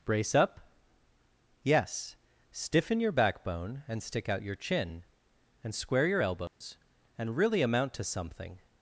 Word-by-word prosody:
"Brace 110 -1 0
up?" - - +5 1.0
"Yes, - - +2 0.4
stiffen 170 +9 +1
your 225 -2 +2
backbone 100 - 0
and 115 -1 -5
stick 115 +2 -5
out 100 -3 -1
your 100 -1 -6
chin, 90 - -3 0.6
and 110 -2 -6
square 130 +4 +2
your 195 0 +3
elbows, 90 -1 -5 0.4
and 115 -1 -4
really 210 - +4
amount 125 +2 +1
to - - -5
something. 90 +1 -7
115 Hz, 135 wpm, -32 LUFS, 95-155 Hz, 1.0 s, up